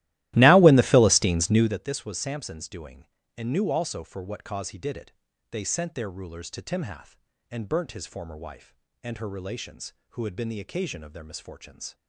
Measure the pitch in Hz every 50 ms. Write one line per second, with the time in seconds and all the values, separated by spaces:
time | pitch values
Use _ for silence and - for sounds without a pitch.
0 | _ _ _ _ _ _ - 120 123 143 170 196 180 160 139 131 113 - - 131
1 | 113 98 - - - 95 85 82 82 - 107 110 113 107 104 90 _ - 139 -
2 | - 110 92 - - 135 143 147 127 - 85 78 78 - - 87 78 65 64 65
3 | - _ _ _ _ _ _ - 113 117 131 185 220 170 139 156 175 - - 87
4 | 80 _ - 98 92 95 104 - _ - 104 98 95 - - 92 - 143 - -
5 | - - _ _ _ _ _ _ _ _ - 110 98 - - - 170 170 _ 139
6 | 113 98 90 95 92 85 82 85 87 - - - - - 175 185 156 110 82 69
7 | - - _ _ _ _ _ _ _ _ 120 120 107 98 143 175 170 - - 98
8 | - - - 101 87 82 78 78 82 76 69 - _ _ _ _ _ _ _ _
9 | - 120 117 113 117 101 98 95 92 95 113 123 - - - 80 - - _ _
10 | _ _ _ - 117 104 90 101 117 113 113 104 95 - - 175 190 139 - 80
11 | 78 76 78 85 78 78 78 - - - 78 71 - 76 67 - - - - _
12 | _